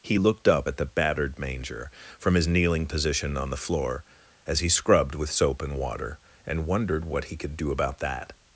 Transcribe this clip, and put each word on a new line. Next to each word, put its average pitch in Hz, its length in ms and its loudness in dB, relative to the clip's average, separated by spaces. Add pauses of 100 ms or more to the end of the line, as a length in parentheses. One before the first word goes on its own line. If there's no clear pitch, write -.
He - 160 0
looked 107 320 4
up 76 220 4
at 71 100 -4
the 73 80 -2
battered 73 540 -2
manger, 64 520 -8 (280)
from 90 160 4
his 82 120 4
kneeling 85 400 2
position 73 500 -2
on 67 140 -4
the 65 60 -4
floor, 67 480 -2 (400)
as 78 140 -2
he 85 100 0
scrubbed 78 460 4
with 76 160 -4
soap 71 320 0
and 71 140 -4
water, 62 420 -6 (260)
and 80 220 -4
wondered 92 380 0
what 73 200 -4
he - 120 -10
could 73 200 -8
do 78 140 -2
about 67 280 -2
that. 67 340 -6 (220)